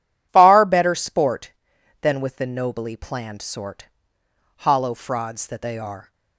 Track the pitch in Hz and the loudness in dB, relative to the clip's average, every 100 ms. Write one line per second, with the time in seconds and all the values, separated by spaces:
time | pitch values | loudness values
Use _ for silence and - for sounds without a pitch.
0 | _ _ _ 190 185 208 208 180 175 170 | _ _ _ 6 8 8 6 2 2 -2
1 | - - 139 110 - _ _ _ _ _ | -4 -2 -2 -2 -10 _ _ _ _ _
2 | 151 139 131 _ 127 123 123 117 113 113 | -2 -2 -6 _ -8 -6 -6 -6 -10 -12
3 | - 131 110 104 - - 98 - - _ | -10 -10 -10 -12 -10 -10 -10 -12 -20 _
4 | _ _ _ _ _ _ 151 135 131 117 | _ _ _ _ _ _ 0 0 0 -8
5 | - 120 113 113 - 120 120 113 107 101 | -6 -6 -6 -10 -10 -10 -10 -8 -10 -14
6 | - _ _ | -18 _ _